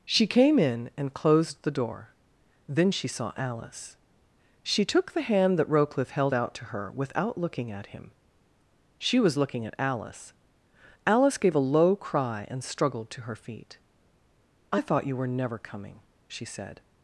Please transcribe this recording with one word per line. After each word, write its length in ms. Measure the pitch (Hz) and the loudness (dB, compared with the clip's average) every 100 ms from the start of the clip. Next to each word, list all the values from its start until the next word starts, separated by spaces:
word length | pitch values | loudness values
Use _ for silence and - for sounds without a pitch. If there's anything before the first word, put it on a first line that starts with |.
She 220 | - - 214 | -2 0 4
came 320 | 233 277 294 | 6 6 6
in 320 | 147 117 120 - | 4 0 -8 -6
and 160 | 139 | -6
closed 500 | - 160 156 160 - | 0 4 4 4 -4
the 140 | 156 139 | -4 -2
door. 380 | 117 101 110 _ _ _ _ _ - | -4 -6 -16 _ _ _ _ _ -2
Then 240 | 143 190 | 2 4
she 160 | 180 - | 2 -6
saw 260 | - 113 | -6 -8
Alice. 640 | - 131 117 - - - - _ _ _ _ _ _ | -4 -6 -6 -10 -16 -18 -20 _ _ _ _ _ _
She 220 | - - | -2 0
took 280 | 196 339 - | 2 2 0
the 80 | 349 | -6
hand 360 | 269 202 185 180 | 0 2 4 2
that 120 | - | 4
Rowcliffe 420 | 151 147 - 123 | 4 2 0 -4
held 240 | - 139 | 0 0
out 200 | 127 120 - | 0 -2 -8
to 100 | 113 | -10
her 260 | 101 101 | -8 -8
without 460 | 123 135 170 208 - | -6 -4 -2 -4 -4
looking 340 | 170 - 120 | -6 -6 -8
at 160 | 101 - | -10 -12
him. 260 | - - _ _ _ _ _ _ _ _ _ | -16 -18 _ _ _ _ _ _ _ _ _
She 220 | - 247 | 0 4
was 180 | 202 139 | 4 2
looking 280 | 139 123 110 | -2 -2 -8
at 100 | - | -4
Alice. 560 | 135 120 95 - - _ _ _ _ _ - _ - | -2 -2 -8 -14 -20 _ _ _ _ _ -20 _ 2
Alice 320 | 226 277 - | 4 4 4
gave 180 | 190 147 | 2 4
a 140 | 135 | 4
low 260 | 151 175 196 | 6 4 2
cry 500 | - 151 123 107 - | -2 -2 -2 -6 -8
and 140 | 127 | -10
struggled 460 | - - 147 120 113 | -8 -2 -2 -2 -10
to 120 | - | -12
her 140 | 110 110 | -10 -12
feet. 440 | - 110 - - _ _ _ _ _ _ _ _ _ | -12 -16 -16 -20 _ _ _ _ _ _ _ _ _
"I 80 | 302 | -4
thought 260 | - 151 - | 0 0 0
you 120 | 127 | -4
were 100 | 127 | -4
never 300 | 127 127 113 | -2 -4 -6
coming," 440 | - 107 95 98 _ _ _ | -12 -14 -14 -18 _ _ _
she 160 | - 113 | -14 -12
said. 360 | - 101 - _ _ | -12 -12 -14 _ _